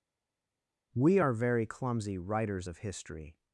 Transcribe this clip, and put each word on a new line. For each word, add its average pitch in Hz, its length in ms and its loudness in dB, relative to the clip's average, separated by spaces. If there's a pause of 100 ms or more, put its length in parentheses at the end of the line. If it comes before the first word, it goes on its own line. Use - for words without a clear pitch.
(920)
We 165 260 6
are 143 160 4
very 117 340 2
clumsy 107 520 -4
writers 98 520 -2
of 87 100 -10
history. 80 640 -10 (140)